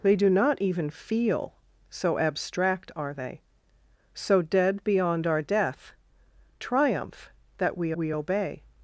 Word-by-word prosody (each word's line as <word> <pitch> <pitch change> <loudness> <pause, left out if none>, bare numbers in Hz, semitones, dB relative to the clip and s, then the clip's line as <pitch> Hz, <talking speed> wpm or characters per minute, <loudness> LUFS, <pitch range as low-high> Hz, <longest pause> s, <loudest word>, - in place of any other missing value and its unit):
They 200 -1 +6
do 200 0 +4
not 205 +9 +4
even 180 -6 -1
feel, 220 +9 -2 0.4
so - - -1
abstract 180 +4 -1
are 145 -3 -5
they, 130 -3 -9 0.7
So 195 -2 +3
dead 190 +3 +1
beyond 175 -5 +1
our 155 -1 +2
death, 205 +7 -1 0.7
Triumph 275 +4 0 0.3
that - - -1
we 165 -2 -2
we 160 -2 -2
obey. 185 - -3
185 Hz, 130 wpm, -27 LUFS, 160-200 Hz, 0.7 s, They